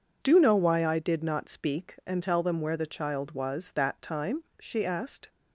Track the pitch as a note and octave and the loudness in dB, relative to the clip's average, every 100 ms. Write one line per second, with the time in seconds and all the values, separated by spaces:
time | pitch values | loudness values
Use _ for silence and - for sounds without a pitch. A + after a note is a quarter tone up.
0 | _ _ - F4 C#4 G#3 E3+ E3 E3 D#3+ | _ _ 6 6 8 6 4 2 2 0
1 | D#3+ E3 D#3+ D3+ - - D3+ C#3+ - - | 0 0 0 -4 -6 -6 -2 -4 -6 -18
2 | - F3+ F#3 F3 F3 E3 D#3 D#3+ D#3 - | -6 -4 0 0 0 -2 -2 -4 -4 -4
3 | D3+ C#3+ C#3+ D3 C3 C#3+ - - C3+ - | -4 -4 -6 -6 -4 -6 -6 -2 -2 -2
4 | - D3+ D#3 D4+ _ _ - A3+ F#3+ F3 | -8 -4 -4 -6 _ _ -6 -4 -2 -4
5 | C4 - - _ _ | -6 -12 -16 _ _